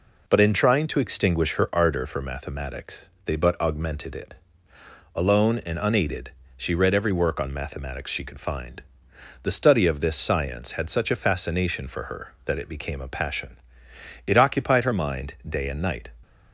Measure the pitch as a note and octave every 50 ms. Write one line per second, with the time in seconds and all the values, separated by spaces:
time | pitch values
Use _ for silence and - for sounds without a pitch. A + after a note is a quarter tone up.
0 | _ _ _ _ _ _ - G2+ G#2 G#2+ G#2 - - B2+ B2+ C#3+ D#3 D#3 - D3
1 | B2 - - - - F#2 E2+ D#2+ D#2+ D#2 - - G2 - - E2+ E2+ E2 C#2+ C2+
2 | C2 C2+ - C#2 C2+ C2 B1+ C2 - - C#2 C#2+ D2 C2+ B1 A#1 - - - -
3 | - - _ _ _ - D#2+ D#2 F2 F2 - - - E2 D#2 D2+ E2 D#2+ D2+ D2
4 | - C#2 C2+ C#2 - - - - _ _ _ _ _ _ - - - - - -
5 | - _ _ F2+ F2+ F#2+ G2+ G#2 G#2+ A2+ A#2 A#2 - F2 E2 D#2+ G2 G#2 A#2 G#2+
6 | E2 C#2 C2 B1 - - - - - - - - - - F2 E2 F#2+ F#2+ F#2+ G2+
7 | G2+ A2 F#2+ F2 F2 E2 D#2 - C#2+ C2+ C#2 C#2 C#2+ C#2+ - - C#2 C2 C2 C2
8 | C#2 - - - C2+ B1+ - C#2 - - D2+ C2 B1 A#1+ A#1+ - - - - _
9 | _ - - - - - - - - - - - - D3+ C#3 A#2+ F#2+ E2 D2+ C#2+
10 | D#2+ D#2+ D#2 - - - F#2+ E2 D2 C2 B1 A#1 A#1+ - - - D#2+ E2 - A#2+
11 | A2+ - B2 - - G#2+ F#2 F2+ - - E2 F2+ F#2 F2 - - C#2 C2 - -
12 | - - - - - - - _ - - C#2+ D2 - - D#2 C#2+ - - D2+ C#2
13 | C2+ B1+ - - D#2+ D2 - - - - - - - _ - - - - - -
14 | - - - - - - G2 A#2 C3 C#3 - - - - C3 B2 A#2 B2+ A2+ F#2
15 | D#2 C#2+ C2+ C2 C2+ C#2+ - - - D#2 D2+ D2 C2+ C#2 C#2 D2 F2+ F#2 C#2 A1
16 | - - - - - _ _ _ _ -